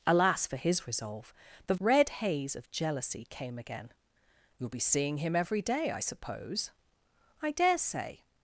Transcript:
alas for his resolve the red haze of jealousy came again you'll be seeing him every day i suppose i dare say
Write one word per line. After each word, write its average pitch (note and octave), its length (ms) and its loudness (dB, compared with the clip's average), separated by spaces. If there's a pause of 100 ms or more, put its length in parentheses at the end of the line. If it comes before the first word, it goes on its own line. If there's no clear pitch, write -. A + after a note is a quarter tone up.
alas F3 400 4
for C3 100 -6
his F3 300 0
resolve A2 460 -8 (340)
the F#3+ 80 4
red B3 340 4
haze D3 460 -2
of - 160 -12
jealousy C#3+ 580 -4
came B2 300 -8
again A#2 320 -10 (680)
you'll B2 120 -4
be B2 100 -6
seeing C#3+ 380 2
him E3 180 -2
every F3 260 0
day C4 300 0
i G2 100 -6
suppose - 720 -6 (720)
i D4+ 100 0
dare F4+ 260 4
say - 440 -4 (220)